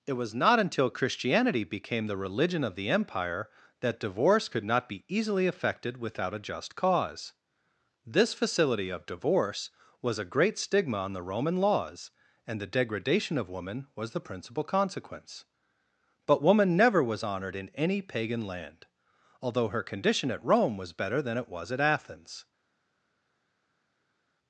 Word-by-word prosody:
It 140 - -2
was 120 -4 -4
not 175 - +6
until 145 - +2
Christianity 135 - +2
became 110 +2 -4
the 100 -2 -4
religion 145 - 0
of 105 -8 -3
the 100 +2 -4
empire 95 - -1 0.3
that - - -1
divorce 200 - +3
could 115 -5 -4
not 120 +4 +1
be 100 -4 -10
easily 200 0 +1
effected 130 -7 -2
without 110 -5 -5
a 105 - -5
just 100 - -9
cause. 175 - 0 0.7
This 215 - +3
facility 145 - +1
of 90 -2 -8
divorce - - -1 0.3
was 120 -3 -1
a 105 - -4
great 200 - +2
stigma 195 - +1
on 95 0 -4
the 95 -2 -7
Roman 145 - -2
laws, 200 +2 0 0.4
and 110 -2 -6
the 100 - -6
degradation 130 - 0
of 110 -7 -3
woman 95 +9 -8
was 110 +1 -7
the - - -4
principal 105 - -7
consequence. 195 +4 -3 0.8
But 145 -1 +5
woman 190 +1 +6
never 220 -6 +7
was 110 -3 -3
honored 95 -3 -4
in 95 0 -8
any 185 +7 0
Pagan 115 - -4
land, 85 -4 -11 0.5
although 125 -2 0
her 110 -1 -3
condition 100 0 0
at - - -6
Rome 105 - +4
was 90 -3 -10
better 95 - -1
than 120 -4 -4
it 125 -1 -5
was 85 +6 -9
at 130 - -2
Athens. 150 -2 -1
120 Hz, 155 wpm, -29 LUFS, -, 0.8 s, never